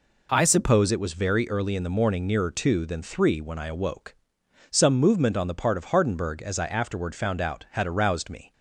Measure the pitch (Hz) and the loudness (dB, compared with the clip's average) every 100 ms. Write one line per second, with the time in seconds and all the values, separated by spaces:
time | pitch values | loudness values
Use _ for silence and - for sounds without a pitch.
0 | _ _ - 127 165 175 - 110 101 107 | _ _ -2 2 4 4 4 4 4 0
1 | 92 85 95 107 120 101 98 95 90 95 | -4 -2 0 2 0 -2 -2 -2 -2 0
2 | 113 90 92 107 87 - 143 95 80 82 | 2 0 0 0 0 0 0 0 -2 -6
3 | - - 185 80 76 82 78 80 92 - | -8 0 2 2 -6 -8 -8 -4 -4 -6
4 | - _ _ _ _ _ _ - 151 127 | -16 _ _ _ _ _ _ 2 4 6
5 | 165 214 123 98 87 85 120 92 - 175 | 4 4 2 0 -4 -2 -2 -2 0 0
6 | 156 85 85 78 101 95 87 107 120 92 | 2 -2 -4 -4 -6 -4 -2 -2 -4 -4
7 | 85 - 104 90 85 67 - - 90 90 | -6 -4 -4 -2 -4 -6 -8 -4 -2 0
8 | 104 87 - - - _ | 0 0 -4 -12 -16 _